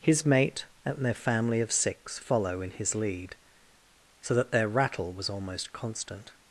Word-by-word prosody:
His 155 -1 +5
mate, 135 -1 +4 0.2
and 140 -2 -3
their 120 - +2
family 115 0 +1
of 110 -2 -2
six - - +1
follow 95 -5 0
in 95 0 -7
his 105 +1 -1
lead, 95 -4 -4 0.8
so - - -2
that 125 +1 +2
their 110 -3 +4
rattle 105 -6 0
was 95 +1 -3
almost 95 -2 -6
constant. 110 -1 -8
110 Hz, 165 wpm, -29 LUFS, 95-125 Hz, 0.8 s, His